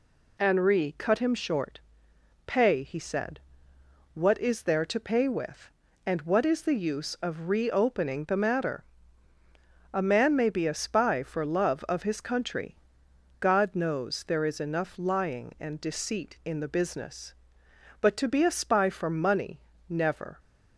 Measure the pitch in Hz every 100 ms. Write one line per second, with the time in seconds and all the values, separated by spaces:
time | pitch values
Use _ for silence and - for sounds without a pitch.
0 | _ _ _ - 196 190 185 196 147 -
1 | - 214 247 240 - 151 - - _ _
2 | _ _ _ _ - 254 226 139 139 170
3 | - 147 - 151 - - - - - _
4 | _ - 180 214 240 226 - 156 160 220
5 | - 226 269 202 127 - - _ _ _
6 | - 175 156 202 311 320 - 262 165 143
7 | 151 - 175 160 165 214 233 196 240 -
8 | 151 135 151 196 214 254 190 - - _
9 | - _ _ _ _ - _ - _ 190
10 | 190 208 277 285 233 180 165 151 - 220
11 | 240 139 139 165 147 170 202 143 - 180
12 | 208 214 - 247 240 - - - _ _
13 | _ _ _ - 190 190 208 185 170 143
14 | 113 - - 160 156 147 147 156 180 -
15 | 180 190 185 123 120 - 156 151 165 -
16 | - 214 - - - 156 147 175 175 147
17 | - - - - - _ _ _ - -
18 | 208 208 262 277 339 - - 214 190 -
19 | 160 160 180 196 123 - _ _ - 170
20 | 160 151 - - _ _ _